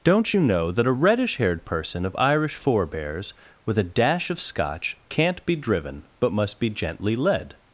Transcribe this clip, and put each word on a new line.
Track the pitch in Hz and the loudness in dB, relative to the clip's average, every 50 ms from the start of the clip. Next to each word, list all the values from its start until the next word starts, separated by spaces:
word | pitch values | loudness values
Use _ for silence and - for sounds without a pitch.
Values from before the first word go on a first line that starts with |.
| _ | _
Don't | 165 185 220 220 - | 4 4 4 2 2
you | - 196 | 2 4
know | 165 120 95 85 82 85 | 4 4 4 2 2 0
that | 90 113 117 | 0 2 2
a | 127 131 | 2 2
reddish | 127 151 190 233 240 254 226 - | 4 4 2 4 2 0 -4 -2
haired | - 120 92 87 82 - | 0 0 0 0 -2 -4
person | - 90 82 78 - - 87 90 | -4 -4 -4 -4 -4 -4 -2 -4
of | 95 95 | -2 0
Irish | - 127 139 147 151 156 147 - | 0 2 2 2 0 0 -4 -6
forebears, | - - 139 120 104 87 76 - 80 76 73 76 87 104 - - - - - - _ _ | -2 0 2 2 2 0 -2 -4 -6 -6 -6 -6 -8 -8 -10 -14 -18 -20 -20 -20 _ _
with | 113 107 | 0 0
a | 107 95 | 0 0
dash | 87 - 120 113 135 165 180 - - | 0 2 2 2 2 2 0 -2 -6
of | 175 165 | -4 -2
Scotch, | - - - - 80 73 73 87 - - - _ _ _ | -2 -2 0 -2 -2 -2 -4 -6 -6 -8 -8 _ _ _
can't | - - 156 180 180 - - | 0 0 0 0 0 -2 -2
be | - 170 | -2 -2
driven, | 156 143 113 104 85 73 69 69 73 - _ _ _ | -2 0 0 0 0 0 -6 -12 -12 -16 _ _ _
but | 123 117 | -2 0
must | 87 107 104 104 - | 2 0 -2 -2 -2
be | _ 117 113 | _ -4 -4
gently | 107 - - 80 82 - 90 104 113 | -2 -4 -6 -6 -6 -4 -2 -2 -2
led? | 117 143 190 175 92 - 71 - _ _ _ | 0 0 0 0 -2 -4 -10 -18 _ _ _